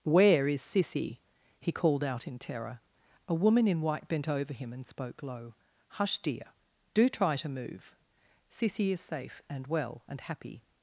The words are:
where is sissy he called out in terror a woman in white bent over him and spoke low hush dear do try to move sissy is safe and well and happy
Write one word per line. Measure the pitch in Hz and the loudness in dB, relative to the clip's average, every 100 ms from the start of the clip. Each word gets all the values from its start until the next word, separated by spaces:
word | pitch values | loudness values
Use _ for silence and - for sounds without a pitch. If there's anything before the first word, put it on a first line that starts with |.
where | 156 165 208 156 139 | 6 8 8 6 4
is | 143 | 0
sissy | - 202 170 147 123 120 _ _ _ _ | 0 0 0 -2 -4 -8 _ _ _ _
he | - | -6
called | - 165 143 | 2 2 2
out | 139 123 - | -2 -4 -8
in | 123 | -10
terror | - 123 113 120 _ _ _ _ - | -8 -8 -8 -10 _ _ _ _ -4
a | |
woman | 165 202 233 226 | 2 4 6 4
in | 165 | 2
white | 156 151 - | 0 -2 -2
bent | 160 151 | -2 0
over | 143 143 | -2 -4
him | 120 120 | -6 -8
and | 123 | -10
spoke | 127 - 127 - | -12 -8 -8 -8
low | 139 123 117 - _ _ _ | -10 -10 -12 -18 _ _ _
hush | - 202 - | -4 -2 0
dear | 156 117 - _ _ _ _ | -2 -4 -10 _ _ _ _
do | - 247 | 4 4
try | - 175 139 | 4 0 0
to | 147 | -4
move | 131 123 - - _ _ _ _ _ _ | -8 -8 -12 -16 _ _ _ _ _ _
sissy | - 226 - 190 | -4 -2 0 0
is | 180 | 0
safe | - 147 123 - _ | -4 -8 -8 -14 _
and | 139 131 | -8 -2
well | 160 117 - - | -2 -2 -8 -10
and | 139 | -10
happy | - - 120 113 _ _ | -8 -8 -8 -14 _ _